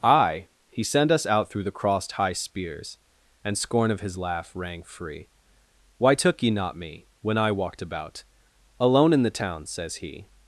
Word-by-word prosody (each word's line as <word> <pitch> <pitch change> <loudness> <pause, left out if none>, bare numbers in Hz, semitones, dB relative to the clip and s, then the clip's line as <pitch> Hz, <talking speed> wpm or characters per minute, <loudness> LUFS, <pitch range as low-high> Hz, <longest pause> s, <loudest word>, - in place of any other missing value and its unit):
Aye - - +5 0.2
he 115 - -5
sent 145 +8 +3
us 160 - +4
out 105 0 +2
through 100 - -5
the 100 - -4
crossed 100 -2 -1
high 95 -2 0
spears 90 -1 -7 0.5
And 105 0 -3
scorn 115 0 +1
of 105 -2 -4
his 95 -3 -7
laugh 90 -2 -5
rang 90 -2 -9
free, - - -13 0.7
"Why 130 +3 +6
took 175 +5 +3
ye 120 - +3
not 100 -5 -3
me 85 -3 -14
when 110 +1 -1
I 110 -1 +3
walked 95 -3 -4
about - - -9 0.6
Alone 135 +6 +6
in 135 -4 +5
the 110 - +1
town?" 85 -6 -6
says - - -7
he. - - -13
105 Hz, 185 wpm, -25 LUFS, 90-120 Hz, 0.7 s, Why